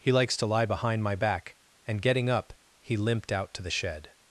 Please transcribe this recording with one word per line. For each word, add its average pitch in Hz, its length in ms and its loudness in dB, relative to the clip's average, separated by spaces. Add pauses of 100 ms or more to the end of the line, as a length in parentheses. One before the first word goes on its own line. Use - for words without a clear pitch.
He 135 80 4
likes 127 260 4
to 113 100 0
lie 110 180 2
behind 110 380 0
my 104 100 0
back," 98 440 -2 (280)
and 104 160 -4
getting 127 260 2
up, 123 260 0 (260)
he - 180 -4
limped 110 340 0
out 98 220 -4
to - 80 -12
the 90 80 -8
shed. 78 400 -6 (200)